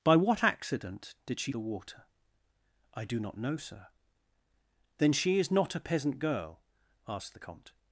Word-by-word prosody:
"By 160 0 +9
what 220 +7 +5
accident 225 - 0
did - - -5
she 135 - -1
the 120 - -3
water?" 110 -3 -8 0.9
"I 110 - -7
do 115 +2 -3
not 105 -2 -7
know, 130 +8 -2
sir." 110 -10 -12 1.1
"Then 150 0 +6
she 185 +8 +3
is 190 - +1
not 190 -2 +3
a 170 - -3
peasant 145 -5 -1
girl?" 115 - -3 0.5
asked - - -7
the - - -20
comte. - - -16
145 Hz, 165 wpm, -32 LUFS, 110-170 Hz, 1.1 s, By